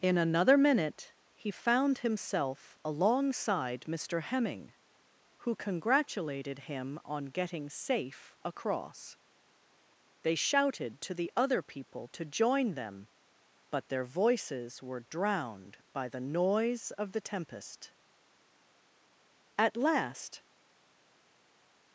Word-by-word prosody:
In 185 -1 +4
another 170 +10 +7
minute 270 - +4 0.2
he 210 - -5
found 250 +6 +3
himself 195 - -2
alongside 185 - +1
Mister 165 +1 -2
Hemming, 250 +5 -2 0.6
who 235 -1 -2
congratulated 170 - 0
him 135 0 -6
on 150 -1 -4
getting 165 0 -4
safe 150 - -3
across. - - -5 1.1
They 160 - +3
shouted 265 - +2
to 185 - -4
the 175 -1 -3
other 260 +2 +4
people 135 -3 -12
to 165 - -6
join 230 - +3
them, 105 -6 -9 0.6
but - - -3
their 130 -1 -1
voices 135 - 0
were 125 -2 -8
drowned 145 - -2 0.2
by 130 -2 -3
the 130 -1 -8
noise 200 - +1
of 205 -1 -4
the 220 - -2
tempest. 190 -5 -8 1.7
At 225 +1 +4
last 305 +6 0
175 Hz, 105 wpm, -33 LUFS, 140-230 Hz, 1.7 s, another